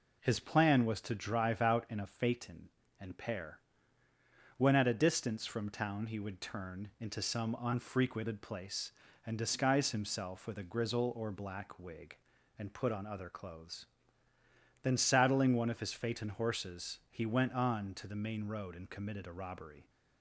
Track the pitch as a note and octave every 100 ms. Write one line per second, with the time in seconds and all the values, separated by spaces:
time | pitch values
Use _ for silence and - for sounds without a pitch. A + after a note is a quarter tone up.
0 | _ _ - A2+ - D3+ D#3+ C3+ A2+ G#2
1 | - G#2+ G2+ A2+ A2+ A2 A2+ A#2 - G#2+
2 | G2 - B2 A#2+ - F2 - _ _ _
3 | F#2+ F2 - G#2+ D#2 - _ _ _ _
4 | _ _ _ _ - - C3+ C3+ B2 G#2+
5 | D#3+ - A#2+ A2 - A2+ G#2 - G#2 G2+
6 | A2+ A2 G#2 F#2 - G#2+ F#2 F#2 G#2 _
7 | A2+ - - A#2 A2+ A#2 A#2+ B2 - C3+
8 | B2+ A2+ A2 G#2 - G2 F#2+ - - _
9 | - - - A2 A2+ - C3 C#3 C3+ A2
10 | G2+ - F#2 F#2 - G2+ F2+ A2+ A2 A#2+
11 | B2 A#2 A2 F#2+ G2+ F#2+ G2 - F2+ D#2
12 | D#2 - _ _ _ - G2+ - B2+ G#2+
13 | G#2 G2+ F2+ - F#2+ E2 E2 - - _
14 | _ _ _ _ _ _ _ _ C3 B2+
15 | - C3 C3 C3+ C3 A#2+ A#2 A#2 G#2+ -
16 | A#2 A#2 G#2+ G2 A#2 A2 F#2 F2 - -
17 | _ - A2+ A#2+ B2+ B2 B2 A2 G2+ F#2
18 | F#2+ G#2 G#2+ A2 G#2 G#2+ F#2+ F2 F2+ -
19 | G2+ G#2 F2+ F2 F#2 F2+ D#2+ D2 - _
20 | _ _